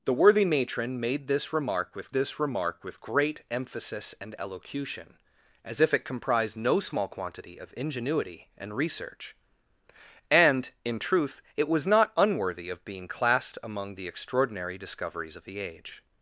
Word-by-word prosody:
The 130 Hz, -, +2 dB
worthy 210 Hz, +9 st, +8 dB
matron 130 Hz, -5 st, 0 dB
made 130 Hz, +4 st, -2 dB
this 140 Hz, +2 st, 0 dB
remark 150 Hz, -5 st, -1 dB
with -, -, -10 dB
this 135 Hz, +2 st, -1 dB
remark 145 Hz, -5 st, -2 dB
with -, -, -11 dB
great 150 Hz, +1 st, 0 dB
emphasis 125 Hz, +2 st, -6 dB
and 105 Hz, +3 st, -11 dB
elocution, 115 Hz, +9 st, -8 dB, 0.5 s
as -, -, -8 dB
if 155 Hz, -, +6 dB
it -, -, +2 dB
comprised 115 Hz, -3 st, 0 dB
no 120 Hz, -, +3 dB
small 100 Hz, -, -2 dB
quantity 85 Hz, 0 st, -10 dB
of -, -, -15 dB
ingenuity 130 Hz, -, -3 dB
and 100 Hz, +1 st, -10 dB
research; 150 Hz, +6 st, -4 dB, 0.9 s
and, 130 Hz, -2 st, +8 dB, 0.2 s
in 120 Hz, -1 st, -1 dB
truth, 155 Hz, -1 st, 0 dB, 0.2 s
it 150 Hz, -, +2 dB
was 160 Hz, +1 st, +2 dB
not 220 Hz, +2 st, +6 dB
unworthy 90 Hz, -, +2 dB
of 90 Hz, 0 st, -9 dB
being 95 Hz, -3 st, -9 dB
classed 120 Hz, +6 st, +2 dB
among 100 Hz, -3 st, -7 dB
the 95 Hz, -1 st, -7 dB
extraordinary 100 Hz, -6 st, -2 dB
discoveries 85 Hz, -3 st, -7 dB
of -, -, -16 dB
the 95 Hz, +2 st, -10 dB
age. 85 Hz, -5 st, -9 dB
125 Hz, 155 wpm, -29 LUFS, 100-145 Hz, 0.9 s, worthy